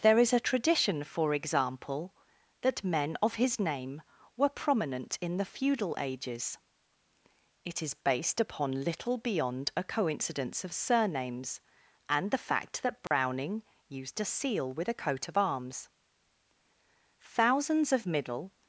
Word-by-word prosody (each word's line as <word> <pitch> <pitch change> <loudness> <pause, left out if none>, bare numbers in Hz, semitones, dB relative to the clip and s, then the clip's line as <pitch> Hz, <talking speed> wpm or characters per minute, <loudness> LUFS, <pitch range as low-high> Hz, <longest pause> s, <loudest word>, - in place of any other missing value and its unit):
There 220 +1 +8
is 240 +1 +6
a 245 - +7
tradition, 235 - +3
for 155 0 0
example, 145 +3 -1 0.5
that 260 -3 +1
men 160 -4 0
of 215 +2 +3
his 245 0 +2
name 145 -5 -2 0.3
were 280 +3 +2
prominent 150 - 0
in 175 0 -2
the 200 - 0
feudal 265 -4 0
ages; 130 -3 -4 1.1
it 175 -1 -4
is 150 -3 -2
based 135 - +1
upon 140 -11 -1
little 240 - -2
beyond 140 - -1
a - - +1
coincidence 155 - -1
of 180 -2 -7
surnames 130 - 0 0.5
and 150 +8 +2
the 265 - +1
fact - - -1
that 250 - -2
Browning 140 +6 0 0.3
used 135 +6 -7
a 210 - 0
seal 200 - -1
with 170 - -3
a 235 - 0
coat 140 -8 -2
of - - -5
arms. 130 -10 0 1.3
Thousands 285 +6 +3
of 245 -6 +3
middle 150 +1 -2
170 Hz, 140 wpm, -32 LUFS, -, 1.3 s, There